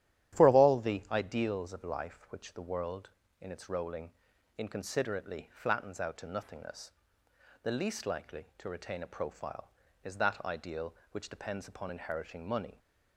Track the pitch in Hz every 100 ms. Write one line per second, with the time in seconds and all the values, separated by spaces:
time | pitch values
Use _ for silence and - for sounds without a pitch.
0 | _ _ _ - 151 127 143 127 113 101
1 | - 107 95 117 113 98 90 92 87 76
2 | 82 - - - - - 85 90 85 95
3 | 98 _ _ _ 95 87 - 90 85 85
4 | 82 _ _ _ _ - 104 107 98 -
5 | 113 98 95 87 - - 120 107 101 92
6 | 85 - 85 98 - 78 82 - - _
7 | _ _ _ _ - - 117 123 202 -
8 | 104 80 - 76 - - 101 87 - 90
9 | 82 - 78 - 82 - - _ _ _
10 | 98 98 104 - - 82 85 78 82 -
11 | - 104 - - - 98 92 - 95 87
12 | - 82 80 85 85 117 - - _ _
13 | _